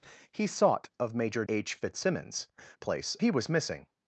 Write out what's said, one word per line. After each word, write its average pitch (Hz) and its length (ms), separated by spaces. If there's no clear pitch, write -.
He 214 160
sought - 500
of 117 160
Major 117 360
H. 107 240
Fitzsimmons, - 760
place - 380
he 233 100
was 139 200
missing. 98 400